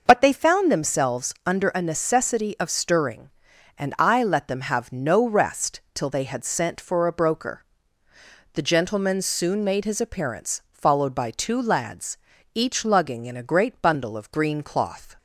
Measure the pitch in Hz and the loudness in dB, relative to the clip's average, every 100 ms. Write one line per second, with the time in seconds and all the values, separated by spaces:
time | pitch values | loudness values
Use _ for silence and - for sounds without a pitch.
0 | - 254 277 262 311 370 370 180 151 - | 6 6 6 4 2 4 4 2 0 0
1 | 131 123 - - - 190 185 185 170 151 | 0 -2 -6 -6 -2 0 0 0 -2 -4
2 | - 247 254 233 214 - 175 - - 170 | 2 2 2 -2 -2 -4 -4 -4 0 0
3 | 135 107 - _ _ _ _ - 143 - | 0 -6 -20 _ _ _ _ -8 -8 2
4 | 170 240 226 151 - 127 131 127 120 127 | 4 4 2 0 -2 -6 -2 -2 -2 -6
5 | 139 190 240 208 107 - - - _ - | 2 2 4 2 0 -2 -8 -10 _ -8
6 | 143 139 131 127 - - 170 - - 175 | -4 -4 -6 -8 -6 -2 -4 -4 -4 0
7 | 170 165 160 160 - - _ _ _ _ | 0 2 0 0 -6 -12 _ _ _ _
8 | _ _ - - _ - 143 165 185 208 | _ _ -20 -20 _ -6 2 2 2 -2
9 | 196 190 180 - 175 202 202 196 202 208 | 0 -2 -4 -2 -2 0 0 -2 -2 -4
10 | 233 - 143 107 - - _ _ 156 143 | -6 -4 -6 -6 -8 -10 _ _ 2 4
11 | 139 127 120 - - 240 233 160 110 - | 0 -2 -6 -6 -4 -2 0 -2 -2 -12
12 | - - _ _ _ - 247 - 220 196 | -12 -12 _ _ _ -4 -2 -2 2 2
13 | 147 117 120 123 123 165 247 _ 170 147 | 2 -8 -10 -12 0 2 2 _ 0 0
14 | 117 107 - 151 156 151 143 139 95 78 | -4 -8 -6 -2 -2 -2 -4 -2 -2 -6
15 | - - | -20 -20